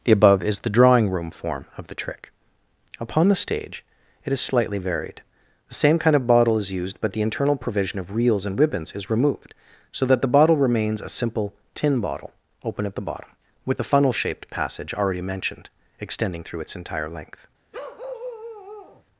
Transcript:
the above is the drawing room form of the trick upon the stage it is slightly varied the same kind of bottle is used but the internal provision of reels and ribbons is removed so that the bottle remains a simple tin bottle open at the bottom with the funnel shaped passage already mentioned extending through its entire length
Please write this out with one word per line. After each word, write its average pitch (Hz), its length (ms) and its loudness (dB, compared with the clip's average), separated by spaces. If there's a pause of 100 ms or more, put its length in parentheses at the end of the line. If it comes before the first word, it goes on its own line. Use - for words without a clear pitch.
the - 80 4
above 101 300 6
is 101 180 -2
the - 100 -4
drawing 120 420 6
room 85 180 -4
form 73 360 -6 (120)
of 87 80 -12
the - 100 -14
trick - 360 -12 (680)
upon 156 280 2
the 196 80 4
stage - 480 -4 (420)
it 135 80 -2
is 131 80 2
slightly 101 380 0
varied 87 420 -4 (460)
the - 80 -10
same 156 240 4
kind 156 160 4
of 127 120 0
bottle 117 300 6
is 98 140 -2
used 92 300 -4
but 101 120 -2
the 110 80 -2
internal 139 340 0
provision 98 440 -4
of 92 160 -8
reels 110 300 2
and 101 140 -2
ribbons 113 340 0
is 101 180 -8
removed 120 420 0 (380)
so - 160 -2
that 123 160 4
the 123 100 0
bottle 156 240 6
remains 110 440 2
a 92 80 -8
simple 110 440 0 (220)
tin 143 240 0
bottle 76 340 -6 (300)
open 107 240 -4
at 98 80 -8
the - 60 -4
bottom 78 280 -8 (340)
with 131 160 -2
the 113 80 -4
funnel 139 280 2
shaped - 380 -6
passage 80 440 -6
already 95 280 0
mentioned 95 460 -6 (320)
extending 92 440 -4
through 85 160 -8
its - 160 -10
entire 80 340 -6
length - 380 -14 (1700)